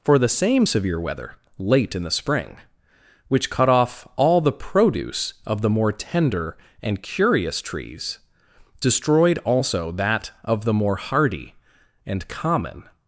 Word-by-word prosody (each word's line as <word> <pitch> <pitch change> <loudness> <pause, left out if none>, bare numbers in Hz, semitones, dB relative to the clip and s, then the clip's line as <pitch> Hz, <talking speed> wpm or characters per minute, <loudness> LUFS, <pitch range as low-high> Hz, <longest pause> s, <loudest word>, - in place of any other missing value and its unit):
For 145 -1 +6
the 125 -3 +2
same 225 - +3
severe 95 - 0
weather, 85 - -7 0.2
late 110 +3 +2
in 90 - -4
the 85 - -7
spring, - - -2 0.7
which 135 0 +1
cut 130 +1 +3
off 125 -1 +3
all 175 +2 +5
the 145 -4 +2
produce - - 0
of 110 -1 -3
the 110 - +1
more 110 0 +2
tender 105 - -2 0.2
and 100 -3 -4
curious - - +1
trees, - - -8 0.6
destroyed 155 +7 +4
also 115 -9 0
that 100 +5 -1
of 115 -1 -1
the 115 - +1
more 105 -2 +1
hardy 95 - -1 0.5
and 95 -2 -5
common. - - -3
110 Hz, 140 wpm, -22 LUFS, 100-135 Hz, 0.7 s, For